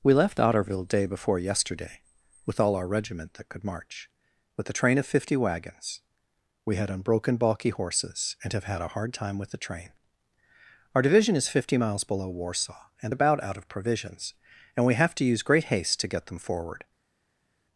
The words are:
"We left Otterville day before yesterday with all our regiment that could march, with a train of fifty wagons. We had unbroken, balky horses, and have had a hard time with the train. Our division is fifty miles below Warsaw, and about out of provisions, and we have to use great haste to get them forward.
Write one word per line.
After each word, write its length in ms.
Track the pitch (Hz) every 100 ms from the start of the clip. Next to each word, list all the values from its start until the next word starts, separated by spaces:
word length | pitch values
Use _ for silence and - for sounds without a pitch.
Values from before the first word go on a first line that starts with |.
"We 100 | 139
left 240 | 135 196 -
Otterville 480 | 113 110 101 95 92
day 180 | 104
before 320 | 98 98 - 92
yesterday 640 | 90 101 - 82 82 - _ _ _ _ -
with 120 | -
all 160 | 104
our 120 | 95 90
regiment 480 | 104 104 87 82
that 140 | - -
could 140 | -
march, 460 | 101 82 - - - _ _ _ _ -
with 100 | -
a 60 |
train 240 | - 123 131
of 100 | -
fifty 300 | 143 - 139
wagons. 640 | 110 85 - - - - _ _ _ _ _ _
We 120 | - 101
had 140 | 101
unbroken, 460 | 95 95 113 - 120
balky 320 | 117 107 117
horses, 680 | - 87 - - - - -
and 120 | -
have 100 | 107
had 160 | 101 95
a 160 | 85 104
hard 160 | 110
time 260 | - 101 101
with 120 | 95
the 80 | -
train. 340 | - 85 87 _ _ _ _ _ _ _ - - _
Our 80 | 131
division 340 | 131 202 214 160
is 140 | -
fifty 260 | 147 - 127
miles 280 | 113 101
below 260 | - 98 95
Warsaw, 520 | 87 87 87 - 85 - _
and 120 | 110
about 300 | - 143 147
out 160 | 98 95
of 100 | -
provisions, 680 | 101 110 113 - 92 - _ _ - -
and 100 | -
we 80 | 123
have 220 | 120 165
to 100 | -
use 160 | 131 113
great 240 | - 156
haste 340 | - 104 82 -
to 60 | 95
get 200 | 87 -
them 100 | 87
forward. 480 | - 87 85 - - _ _ _ _ _ _ _ _